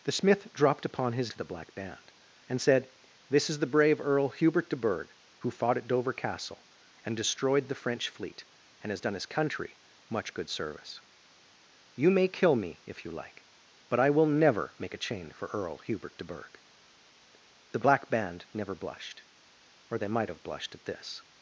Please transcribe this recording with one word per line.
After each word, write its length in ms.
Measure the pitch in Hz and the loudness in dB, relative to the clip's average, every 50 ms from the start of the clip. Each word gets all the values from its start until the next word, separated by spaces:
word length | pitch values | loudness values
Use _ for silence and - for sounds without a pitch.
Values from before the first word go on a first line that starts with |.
| _ | _
the 80 | - | -4
Smith 360 | 135 - - 196 202 202 - - - | -2 2 4 4 4 4 2 -14 2
dropped 320 | - 147 135 - - - | 4 4 4 4 2 -4
upon 280 | - - - 127 120 117 | -6 -2 -2 -2 0 0
his 180 | 127 127 107 | -2 -4 -4
to 80 | - - | -6 -10
the 60 | 90 | -10
Black 300 | 76 92 87 78 - _ | -10 -8 -12 -12 -12 _
Band, 380 | 101 98 92 - - - - _ _ - - - _ - - | -12 -10 -10 -12 -16 -20 -20 _ _ -20 -20 -20 _ -8 -6
and 120 | 127 123 | -4 0
said, 280 | - 147 135 127 123 - - _ - - _ _ _ _ | 4 6 4 4 4 -2 -18 _ -20 -20 _ _ _ _
'This 200 | 131 147 - - | 2 2 2 2
is 80 | 156 147 | -2 -2
the 60 | 156 | -2
brave 340 | 131 131 151 151 156 151 147 | 2 4 4 6 6 4 2
Earl 300 | 127 143 139 139 139 131 | 2 0 2 2 2 0
Hubert 400 | - - 165 160 156 170 160 - | 0 2 2 4 4 2 0 0
de 60 | 156 | -4
Burgh, 360 | 131 117 110 92 80 73 - - _ - - - _ | 0 0 0 0 0 -4 -12 -16 _ -20 -20 -18 _
who 120 | - 127 | -6 -6
fought 260 | - - 120 117 127 123 | -2 0 0 2 2 0
at 80 | 113 | 0
Dover 260 | 117 127 127 120 127 | 0 -2 0 0 -2
Castle, 540 | 113 - - 113 92 85 - - - - - - - _ - - _ - - | -4 -4 -4 -6 -6 -6 -8 -12 -12 -16 -18 -20 -20 _ -20 -20 _ -12 -8
and 100 | 110 113 | -6 -4
destroyed 520 | 110 107 - - - 135 135 135 143 127 120 | -4 -2 -4 -4 -2 0 2 2 2 0 -2
the 80 | 135 | -8
French 320 | - - 127 120 117 - - | -6 -4 -6 -4 -4 -6 -10
fleet, 360 | - - 104 85 - - - _ _ _ _ - _ _ | -8 -8 -10 -10 -10 -14 -20 _ _ _ _ -20 _ _
and 80 | - 104 | -6 -6
has 100 | 101 92 | -6 -2
done 140 | - 113 101 | -2 -4 -4
his 120 | 92 - | -4 -8
country 500 | - - 151 156 147 - - - - - _ _ _ - - _ _ | -4 -2 -2 -2 -2 -2 -6 -8 -10 -12 _ _ _ -20 -20 _ _
much 240 | 117 107 - - - | -4 -4 -4 -4 -8
good 160 | - 85 - | -8 -8 -8
service. 500 | - - 87 76 73 71 - - - - - _ _ _ _ _ _ _ _ _ _ _ _ _ _ _ _ - _ | -6 -6 -6 -8 -8 -12 -16 -18 -18 -18 -20 _ _ _ _ _ _ _ _ _ _ _ _ _ _ _ _ -16 _
You 160 | - 135 180 | 2 4 4
may 180 | 190 190 185 180 | 6 6 2 2
kill 280 | - - 190 170 143 | 2 4 4 6 6
me, 260 | 117 98 85 78 - _ | 4 0 -4 -8 -14 _
if 180 | - 95 - - | -14 -14 -12 -10
you 80 | 87 | -10
like, 340 | 82 76 69 - - - _ _ _ - _ _ _ _ _ _ | -10 -10 -12 -12 -18 -20 _ _ _ -20 _ _ _ _ _ _
but 100 | 123 117 | 2 4
I 100 | 127 143 | 4 6
will 160 | 143 151 160 | 6 6 4
never 480 | 151 147 151 160 151 117 98 71 65 - - | 4 4 6 6 4 4 4 -4 -6 -8 -10
make 160 | 95 90 - | -10 -10 -8
a 100 | 95 - | -8 -6
chain 280 | - 117 95 85 73 | -6 -6 -6 -6 -12
for 160 | 71 - 104 - | -10 -12 -10 -6
Earl 300 | - 107 95 85 76 65 | -4 -4 -4 -4 -6 -8
Hubert 400 | - - 113 92 - 82 - - | -6 -6 -6 -6 -6 -12 -12 -12
de 60 | 90 | -12
Burgh!' 360 | 85 87 73 - - - - _ - _ _ - _ _ _ _ - _ _ _ _ - - _ _ _ _ _ _ | -10 -10 -12 -14 -18 -20 -20 _ -20 _ _ -20 _ _ _ _ -20 _ _ _ _ -20 -20 _ _ _ _ _ _
The 80 | - 117 | -6 2
Black 300 | 107 139 139 127 - - | 4 4 4 4 2 -2
Band 360 | 127 113 104 90 87 87 - _ | -2 -2 -2 -4 -8 -10 -14 _
never 220 | - 107 101 92 95 | -8 -8 -6 -6 -6
blushed, 480 | 80 - 78 65 - - - - - - _ _ _ _ _ _ _ _ - - - - _ | -8 -8 -10 -10 -10 -16 -16 -16 -18 -20 _ _ _ _ _ _ _ _ -20 -20 -20 -12 _
or 80 | 117 110 | -6 -6
they 100 | 107 101 | -4 -2
might 200 | 110 117 110 92 | 0 -2 -2 -2
have 160 | 85 78 _ | -6 -12 _
blushed 300 | 82 76 73 - - - | -10 -10 -10 -10 -12 -14
at 120 | 80 - | -12 -10
this. 360 | - 87 - - - - - - _ _ _ | -10 -10 -10 -12 -14 -16 -16 -18 _ _ _